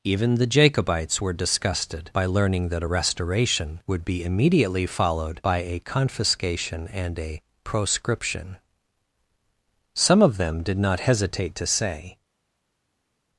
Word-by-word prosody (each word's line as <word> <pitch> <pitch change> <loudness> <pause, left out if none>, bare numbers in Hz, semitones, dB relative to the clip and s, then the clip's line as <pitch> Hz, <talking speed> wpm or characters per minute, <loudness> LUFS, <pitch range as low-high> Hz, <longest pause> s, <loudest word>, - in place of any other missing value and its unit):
Even 110 +5 +1
the 125 +1 +2
Jacobites 120 - +3
were 95 -3 -3
disgusted 80 0 -2
by 95 -1 0
learning 95 -2 0
that 85 0 -4
a 85 +1 -3
Restoration 90 -2 0
would 90 -3 -4
be 90 -3 -4
immediately 95 - +2
followed 80 -2 -2
by 90 -2 +1
a 85 0 -6
confiscation 95 -9 -2
and 90 -3 -7
a 80 -2 -8 0.2
proscription. 95 -3 -2 1.4
Some 180 +5 +6
of 170 - +6
them 85 -3 -3
did 100 -1 -2
not 95 -2 +1
hesitate 105 -7 0
to - - -6
say 90 +1 -1
90 Hz, 125 wpm, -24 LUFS, 85-105 Hz, 1.4 s, Some